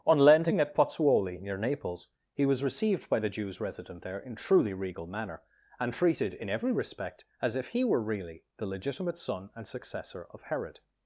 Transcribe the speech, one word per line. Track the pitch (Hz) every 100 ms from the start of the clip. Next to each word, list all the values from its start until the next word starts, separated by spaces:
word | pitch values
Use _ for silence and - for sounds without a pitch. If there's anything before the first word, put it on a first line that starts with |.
On | - 151
landing | 139 156 170 202
at | 147
Pozzuoli, | - 143 - 147 120 95 90
near | 98 98
Naples, | 113 143 90 90 - _ _
he | -
was | 139 127
received | 135 - 220 180 -
by | 117
the | 107
Jews | 101 101 92
resident | 104 95 87 87
there | 92 98
in | 131
truly | 110 - 190 113
regal | 95 95 90
manner, | 85 101 107 80 _ _ _ -
and | 123
treated | - 175 147 104
in | - 101
every | 107 254
respect | 185 110 - 92 - - _
as | 127
if | 117 -
he | 240
were | 254 143
really | 107 104 87 82 _ -
the |
legitimate | 101 98 135 139 180 170
son | - 95 98
and | 117 107
successor | - - 98 98 92 87
of | -
Herod. | - 147 85 - _ _